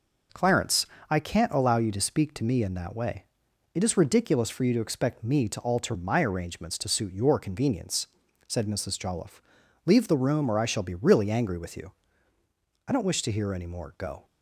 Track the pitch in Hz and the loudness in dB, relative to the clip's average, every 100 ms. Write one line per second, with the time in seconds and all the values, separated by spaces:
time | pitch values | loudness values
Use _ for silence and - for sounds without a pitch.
0 | _ _ _ - 185 160 - - - - | _ _ _ 0 4 4 2 -2 -2 -12
1 | - 156 - 208 233 139 127 117 110 101 | -2 -2 2 0 2 2 4 4 2 0
2 | - - 151 - 113 127 98 90 90 110 | -2 0 -2 -2 -2 0 0 -4 -6 -6
3 | 117 101 _ _ _ _ _ 165 226 - | -6 -6 _ _ _ _ _ 0 2 4
4 | 143 233 226 139 113 - 127 117 107 - | 4 4 4 2 2 0 0 0 -2 -2
5 | 127 - 110 147 110 - 120 120 - 98 | -2 -2 0 2 0 -4 -2 -2 -2 -6
6 | 90 151 131 92 87 - 82 - 101 - | -2 0 0 -2 -6 -10 -10 -8 -4 -4
7 | 101 95 131 127 - 92 143 87 82 - | -4 0 2 2 0 -2 0 -2 -4 -6
8 | - _ _ _ _ 123 107 101 - - | -6 _ _ _ _ -4 -2 -4 -6 -6
9 | 95 87 - - _ _ _ _ - 233 | -6 -6 -10 -18 _ _ _ _ 4 4
10 | - 151 131 151 139 107 117 - 92 87 | 4 2 2 2 0 0 0 -2 -4 -2
11 | 135 160 101 113 110 87 85 - - _ | 4 4 4 0 0 -4 -8 -12 -16 _
12 | _ _ _ _ _ _ _ _ - 254 | _ _ _ _ _ _ _ _ -4 -2
13 | 190 - - 107 101 92 87 87 76 _ | 0 -2 -2 -2 -2 -4 -6 -10 -12 _
14 | 87 69 _ _ | -10 -10 _ _